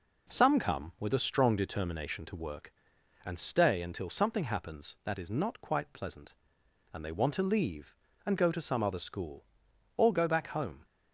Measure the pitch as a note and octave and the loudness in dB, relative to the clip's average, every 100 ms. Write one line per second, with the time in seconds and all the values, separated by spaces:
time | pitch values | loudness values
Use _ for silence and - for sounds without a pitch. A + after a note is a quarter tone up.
0 | _ _ _ - C4 D4 - C#2+ D#2+ - | _ _ _ 4 6 6 2 -2 -4 -6
1 | G#2 B2+ - - B2+ G2+ F#2+ - F2+ E2 | -2 0 0 4 4 4 0 0 -2 -4
2 | D2+ - - E2+ D#2 D2 - _ _ _ | -6 -8 -8 -6 -6 -6 -12 _ _ _
3 | _ _ F#2+ F2+ - - D#3+ F#2 F2 E2+ | _ _ -8 -6 -2 4 4 4 -2 -6
4 | F2+ - G#3+ A3 B2+ G2+ - - - - | -4 0 0 0 -2 -4 -4 -12 -14 -10
5 | - G2 E2+ A#2 G#3+ - - D3+ C#3+ - | -6 -6 -4 -2 -2 -6 -4 -2 -2 -8
6 | F#2 D2 D2 _ _ _ _ _ _ - | -8 -8 -18 _ _ _ _ _ _ -8
7 | D2+ E2+ C3 C#3+ F#3+ G#3+ B2+ D2+ - _ | -6 0 0 2 0 2 0 -4 -14 _
8 | _ _ - G3 F3 E3 - B2 G#2 F2+ | _ _ -4 2 2 0 -2 0 0 -2
9 | - G2+ E2 C#2+ _ _ _ _ _ - | -6 -6 -6 -8 _ _ _ _ _ 4
10 | A3+ E3+ E3+ D#3+ - D#3+ A#2 C#2 - _ | 4 4 2 0 -2 -4 -4 -8 -20 _
11 | _ | _